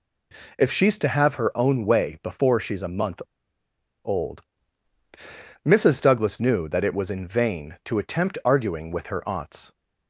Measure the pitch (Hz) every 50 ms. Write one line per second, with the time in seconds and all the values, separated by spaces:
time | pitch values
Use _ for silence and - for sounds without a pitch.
0 | _ _ _ _ _ _ - - - - - - 139 127 - - 190 214 202 -
1 | - 131 - 143 147 147 135 - 117 110 - 117 123 135 139 123 104 98 117 107
2 | 90 78 80 - - 92 - - 139 131 123 110 - - 104 90 95 87 90 98
3 | 107 98 95 - - _ _ _ _ _ _ _ _ _ _ _ _ _ _ _
4 | _ - 101 90 80 - - - _ _ _ _ _ _ _ _ _ _ _ _
5 | _ _ - - - - - - - - - _ _ 143 190 220 - 170 139 -
6 | - 139 131 113 107 101 - - 113 127 120 92 80 78 82 90 95 98 82 95
7 | 98 92 98 92 92 85 98 120 120 113 95 80 73 67 - _ _ - 117 104
8 | 98 - - 165 180 196 - - _ 123 135 143 113 101 82 78 80 82 85 85
9 | - - 98 87 - - 98 87 73 - - - - - _ _ _ _ _ _
10 | _